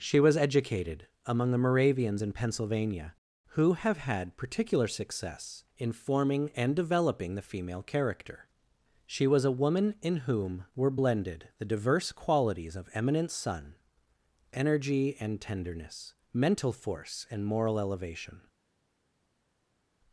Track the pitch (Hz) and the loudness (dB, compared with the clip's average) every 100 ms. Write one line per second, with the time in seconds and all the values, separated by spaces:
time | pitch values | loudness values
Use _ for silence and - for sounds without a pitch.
0 | - 147 151 156 143 139 131 104 82 78 | 4 6 6 6 4 4 2 -4 -4 -8
1 | - _ - 120 123 123 127 131 139 131 | -14 _ -2 0 2 2 4 6 4 4
2 | 113 104 104 - 113 110 107 110 110 92 | 0 0 -4 -2 -4 -2 -2 0 0 -4
3 | 76 - _ _ _ - 165 175 220 165 | -8 -16 _ _ _ 2 2 4 0 -2
4 | 131 101 90 - 127 - 226 160 110 - | -2 -4 -4 -8 -6 -4 0 2 2 -2
5 | 104 - 92 - - - _ _ 123 113 | -8 -8 -8 -10 -16 -18 _ _ -6 -4
6 | - 139 139 139 147 - 123 151 165 175 | -2 2 2 2 -2 -2 0 0 0 2
7 | 165 107 87 98 - 101 90 90 - 147 | 2 0 -6 -6 -8 -8 -6 -8 -4 -2
8 | 131 - - - - _ _ _ _ _ | 0 -4 -12 -18 -20 _ _ _ _ _
9 | - - 135 139 135 127 143 180 208 208 | -14 0 4 6 4 2 2 4 2 0
10 | 165 175 123 113 95 90 95 - 135 135 | -4 -2 0 0 0 -6 -10 0 0 2
11 | 131 110 92 80 - _ 104 110 110 165 | 2 2 -2 -8 -16 _ -4 0 2 2
12 | - - - 151 117 87 80 90 87 110 | 0 -6 2 4 4 0 -6 -10 -6 -2
13 | 120 156 165 - - 82 71 78 _ _ | 0 0 -2 -4 -6 -6 -10 -20 _ _
14 | _ _ _ _ _ 123 147 151 135 139 | _ _ _ _ _ -2 2 2 2 0
15 | 139 139 107 104 - 98 90 82 76 - | 0 -2 -4 -4 -4 -6 -4 -8 -12 -16
16 | - _ _ 120 147 208 131 - - 82 | -18 _ _ 0 2 2 -2 -4 -6 -6
17 | - - - 107 104 110 113 107 101 95 | -8 -14 -10 -6 -2 0 0 0 -2 -4
18 | 90 82 - 87 _ _ _ _ _ _ | -6 -10 -14 -16 _ _ _ _ _ _
19 | _ _ _ _ _ _ _ _ _ _ | _ _ _ _ _ _ _ _ _ _
20 | _ | _